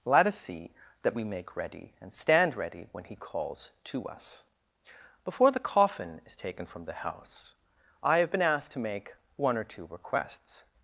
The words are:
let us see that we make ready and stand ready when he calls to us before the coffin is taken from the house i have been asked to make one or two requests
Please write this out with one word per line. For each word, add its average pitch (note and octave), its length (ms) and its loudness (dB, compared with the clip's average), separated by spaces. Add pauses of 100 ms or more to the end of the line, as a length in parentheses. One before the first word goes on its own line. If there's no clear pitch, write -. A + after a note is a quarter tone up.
let C#3+ 220 8
us G3+ 100 0
see E2+ 340 -10 (320)
that - 100 4
we A#2 100 -4
make G2 320 -6
ready E2+ 460 -8
and G2 100 -16
stand E3 440 4
ready F2 360 -8
when F2+ 120 -12
he - 120 -14
calls - 560 -8 (140)
to B2 200 -6
us - 380 -14 (800)
before B3+ 280 6
the C4 80 -4
coffin F#2 680 2
is - 100 -18
taken F2+ 300 -6
from E2+ 200 -12
the E2 80 -8
house - 600 -10 (480)
i D3+ 160 4
have E3+ 140 4
been F3+ 100 2
asked D3+ 300 2
to - 80 -6
make G#2 340 -6 (220)
one B2+ 220 2
or G#2+ 60 -2
two F2 260 -12
requests - 760 -6 (200)